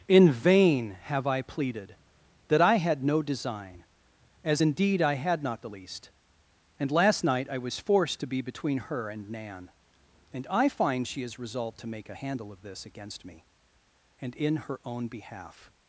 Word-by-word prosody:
In 185 -3 +10
vain 145 - +5
have 140 -2 -3
I 130 -1 +1
pleaded, 125 -9 -6 0.5
that 150 +1 +4
I 215 +7 +7
had 160 -8 -1
no 150 +3 +2
design, 110 - -7 0.6
as 155 0 +2
indeed 190 +5 +2
I 145 -2 +3
had 160 +3 -2
not 115 -4 -5
the - - -11
least; 95 -3 -13 0.7
and 140 -1 -3
last 180 +4 +4
night 130 -4 +1
I 135 - -4
was 125 -1 -6
forced 200 -6 +2
to 145 - -5
be 130 0 -4
between 135 +2 -4
her 115 -1 -6
and 105 0 -11
Nan; 100 -5 -12 0.6
and 130 0 -9
I 260 +3 +3
find 130 - -1
she 135 - -6
is 120 -2 -9
resolved 115 -1 -7
to - - -14
make 110 -2 -10
a - - -11
handle 130 -7 -8
of 95 - -22
this 100 -2 -12
against 105 -2 -14
me, 85 -3 -19 0.8
and 125 -2 -9
in 155 +1 -1
her 140 -3 -9
own 120 -1 -7
behalf. 110 -4 -16
130 Hz, 180 wpm, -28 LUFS, 110-150 Hz, 0.8 s, In